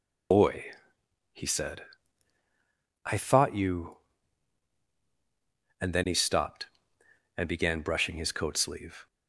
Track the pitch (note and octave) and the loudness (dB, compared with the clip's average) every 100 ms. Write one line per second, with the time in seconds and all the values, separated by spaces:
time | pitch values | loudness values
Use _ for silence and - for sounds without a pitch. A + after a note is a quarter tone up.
0 | _ _ _ G2 D#2+ - - - _ _ | _ _ _ 6 6 4 -14 -18 _ _
1 | _ _ _ - - - D2 D2 - - | _ _ _ -10 -4 -4 -4 -8 -18 -20
2 | _ _ _ _ _ _ _ _ _ _ | _ _ _ _ _ _ _ _ _ _
3 | - G#2+ - C3 C#3 G#2 F#2+ F2 E2+ - | -4 -4 4 4 4 0 -2 -2 -8 -16
4 | _ _ _ _ _ _ _ _ _ _ | _ _ _ _ _ _ _ _ _ _
5 | _ _ _ _ _ _ _ _ F#2+ F2 | _ _ _ _ _ _ _ _ -2 0
6 | F2+ E2+ - E2+ D2 - - _ _ _ | 0 0 2 0 0 -8 -20 _ _ _
7 | _ _ _ - E2 F2 F2 D#2+ D#2 D#2+ | _ _ _ -6 -4 0 0 0 -2 -2
8 | - E2 E2 - D#2 - - D#2+ E2+ - | -4 -4 -8 -4 -4 -2 -4 -6 -14 -18
9 | - _ | -20 _